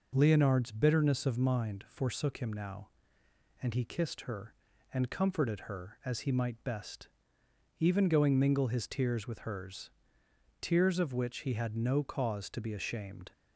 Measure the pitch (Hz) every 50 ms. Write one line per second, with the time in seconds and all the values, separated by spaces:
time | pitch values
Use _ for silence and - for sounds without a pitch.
0 | _ _ - 135 143 156 156 151 147 135 131 131 120 - 107 107 131 156 156 160
1 | 151 147 139 - - 139 117 120 127 131 127 123 113 110 101 98 - - - -
2 | 143 123 - - - 143 - - 127 113 107 104 104 98 98 98 98 _ _ _
3 | _ _ _ _ _ _ _ _ _ _ _ _ - 123 113 127 117 _ - -
4 | 170 - - - - - 117 98 98 110 _ _ _ _ _ _ _ _ - 131
5 | 127 123 - - 190 196 185 - 143 117 107 95 - - 104 92 90 98 - _
6 | - 131 123 - - 143 131 127 123 123 117 - _ 123 113 104 - - - _
7 | - - _ _ _ _ _ _ _ _ _ _ _ _ _ _ 160 175 175 196
8 | 196 180 160 147 147 143 139 131 135 139 143 139 135 120 120 120 - - - -
9 | 131 123 120 113 98 120 113 - - 113 104 95 92 95 92 - - - _ _
10 | _ _ _ _ _ _ _ _ _ _ _ _ - - 170 170 185 190 175 175
11 | 175 143 123 123 123 123 - - - 135 120 107 117 110 107 113 113 123 131 147
12 | 143 - - 143 131 117 107 104 95 - - 113 107 113 107 98 - - - 110
13 | 101 98 98 98 98 - _ _ _ _ _